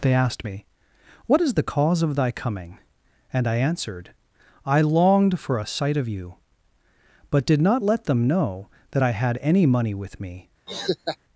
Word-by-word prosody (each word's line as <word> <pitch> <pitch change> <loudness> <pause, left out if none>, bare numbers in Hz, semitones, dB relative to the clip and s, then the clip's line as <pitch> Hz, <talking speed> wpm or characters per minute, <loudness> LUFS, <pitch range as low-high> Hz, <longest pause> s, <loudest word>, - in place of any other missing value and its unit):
They 130 -2 +3
asked 130 -2 0
me, 100 -2 -10 0.6
"What 300 +7 +4
is 300 -7 +1
the - - +1
cause 160 +4 +1
of 150 -3 0
thy 130 -3 0
coming?"; 95 -8 -8 0.5
and 130 -2 0
I 115 0 0
answered 120 - -3 0.5
"I 140 +3 +3
longed 180 +4 +4
for 130 -4 -3
a 105 - -7
sight 145 +1 -2
of 135 -4 -2
you;" 90 -4 -9 1.0
but 140 -3 +2
did 155 -2 +3
not 210 +9 +3
let 215 +3 0
them 120 -4 +1
know 105 - -1 0.2
that 135 -2 +1
I 125 - +3
had 120 +2 -2
any 165 +5 +4
money 120 -5 +1
with 100 0 -11
me. 90 -2 -13
130 Hz, 175 wpm, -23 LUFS, 110-160 Hz, 1.0 s, What